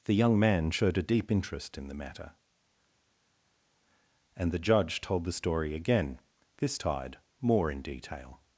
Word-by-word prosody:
The 110 - +2
young 115 0 +5
man 95 -7 +4
showed 95 +1 +2
a 95 - +2
deep 115 +2 0
interest 100 -4 -3
in 70 +1 -10
the - - -11
matter, 70 -2 -12 2.0
and 85 -2 -1
the 90 - -2
Judge 95 -3 +3
told 90 -3 -2
the 90 - -2
story 80 -3 -2
again, 80 - +1 0.4
this - - -1
tide 65 -1 -4 0.2
more 110 -10 +3
in 70 -1 -8
detail. 65 -1 -12
85 Hz, 155 wpm, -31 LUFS, 70-105 Hz, 2.0 s, young